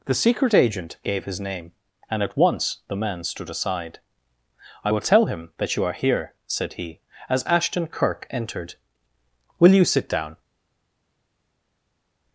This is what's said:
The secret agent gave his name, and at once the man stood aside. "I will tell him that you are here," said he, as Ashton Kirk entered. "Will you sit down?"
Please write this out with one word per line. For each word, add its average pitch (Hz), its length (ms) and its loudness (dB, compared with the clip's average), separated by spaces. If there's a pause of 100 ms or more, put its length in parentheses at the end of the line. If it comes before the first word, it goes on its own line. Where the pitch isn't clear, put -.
The 135 100 0
secret 240 400 2
agent 107 480 2
gave 98 220 -4
his 92 140 -6
name, 95 340 -8 (360)
and 107 140 -2
at 98 120 -4
once 143 420 2 (100)
the - 80 -6
man 98 280 -4
stood - 280 -10
aside. 87 480 -6 (840)
"I 208 80 2
will 214 100 2
tell 226 240 4
him 87 340 -6
that - 180 -4
you 104 100 -2
are 87 80 -2
here," 110 420 -2 (100)
said - 280 -6
he, 85 260 -10 (300)
as 131 180 0
Ashton 170 400 0
Kirk - 420 -2
entered. 107 460 -8 (840)
"Will 185 160 8
you 190 120 6
sit - 220 -2
down?" 78 300 -4 (2000)